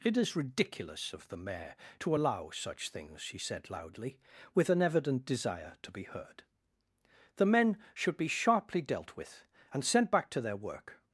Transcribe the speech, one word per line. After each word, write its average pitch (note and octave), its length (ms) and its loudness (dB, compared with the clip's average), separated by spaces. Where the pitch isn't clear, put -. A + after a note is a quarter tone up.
"It A3+ 140 2
is A3+ 180 2
ridiculous C3 760 -4
of D#2+ 140 -16
the F#2+ 100 -10
mayor F2 380 -8
to D#3 160 2
allow A#2 380 0
such - 380 -10
things," D2+ 300 -12
she - 200 -12
said - 320 -8
loudly, E2+ 480 -10
with F3 160 6
an F3+ 140 6
evident C#3+ 420 2
desire F2+ 560 -2
to - 80 -14
be F#2 140 -10
heard. - 400 -12
"The G3 100 6
men A3+ 320 6
should - 220 0
be D#3+ 100 0
sharply G3+ 540 2
dealt B2 340 -6
with, - 320 -14
and C#3+ 120 -2
sent A#3+ 260 4
back F#3 200 2
to C#3 100 -2
their G#2+ 160 -4
work." G2 420 -12